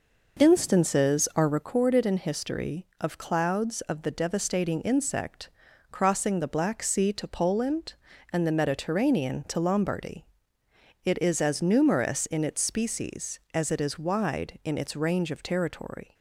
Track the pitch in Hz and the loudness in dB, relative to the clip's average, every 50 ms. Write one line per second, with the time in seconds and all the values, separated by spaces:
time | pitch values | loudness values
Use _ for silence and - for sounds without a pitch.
0 | _ _ _ _ _ _ _ - 285 320 359 349 - - 202 180 160 - - 143 | _ _ _ _ _ _ _ 6 8 8 8 6 4 4 4 4 4 4 4 4
1 | 139 139 143 151 - - - 160 160 151 147 151 _ - - 247 247 254 247 254 | 4 4 4 2 0 0 2 2 2 2 2 -2 _ 0 0 2 2 4 4 4
2 | 226 208 190 185 - - - - - - - - 123 143 143 170 - _ _ _ | 4 4 0 0 -2 -4 -6 -4 -6 -6 -6 -4 -4 -4 -6 -8 -10 _ _ _
3 | - 156 - _ - - 175 165 165 175 185 208 226 226 - - - - 165 151 | -6 -6 -6 _ -6 -2 0 0 2 0 0 0 -2 -4 -4 -8 -6 -6 -8 -4
4 | - - - - 165 175 208 202 - - - 180 180 170 160 156 - 208 254 285 | -4 -6 -4 -2 -2 -2 -2 -2 -2 -2 -2 0 0 0 -2 -2 0 0 0 0
5 | - - - 101 - - - _ - - _ _ - - - _ _ _ - - | 0 0 -4 -4 -6 -6 -12 _ -20 -20 _ _ -20 -20 -20 _ _ _ -4 0
6 | 190 190 196 - - 214 196 180 156 139 - 151 165 202 226 - - - - 208 | 2 2 2 2 -2 -2 0 0 -2 -2 -2 -2 -2 -2 -4 -4 -4 -2 0 0
7 | 196 202 208 - - - - - 175 180 196 214 247 269 302 330 - - - _ | 0 0 -2 -4 -10 -12 -4 -2 0 0 2 0 0 -2 -2 -4 -6 -10 -18 _
8 | _ - - - - - - 175 170 160 160 156 151 143 139 - - - 160 185 | _ -20 -20 -20 -14 -4 -2 0 2 2 2 2 2 0 0 -2 -4 -2 -2 0
9 | 240 302 269 175 131 131 135 139 143 - - 165 165 175 190 208 196 - - - | 2 2 2 2 0 -2 -4 -6 -8 -4 -4 -2 0 2 2 2 0 0 -2 -6
10 | - - - - - _ _ _ _ _ _ _ _ _ _ _ _ _ _ _ | -8 -12 -12 -14 -18 _ _ _ _ _ _ _ _ _ _ _ _ _ _ _
11 | _ 180 180 - - 175 160 - 156 147 143 - 170 175 208 262 302 285 185 131 | _ -2 0 2 2 0 2 2 0 0 0 0 2 4 4 6 6 4 4 2
12 | - - - - - - 160 156 156 139 - - - - - 220 226 226 - - | 0 0 -2 -4 -4 -4 -2 -2 -2 -2 -2 -4 -4 -2 -2 -4 -4 -4 -4 -6
13 | 104 65 - - - - - - _ _ - 160 156 - 165 151 147 143 - - | -8 -8 -8 -10 -10 -10 -12 -14 _ _ -4 -4 -2 -2 -2 -2 -2 -4 -4 -4
14 | 151 170 190 220 214 160 127 78 - - - - _ 160 151 139 139 - - 147 | -4 -2 -2 0 0 -2 -2 -4 -6 -8 -12 -10 _ -4 -4 -4 -4 -6 -4 -2
15 | 156 165 175 180 175 160 143 - - - 175 185 175 151 - - - - - - | 0 0 0 0 0 -2 -4 -8 -4 -4 -2 -2 -2 -4 -6 -8 -12 -12 -12 -12
16 | - _ _ _ | -16 _ _ _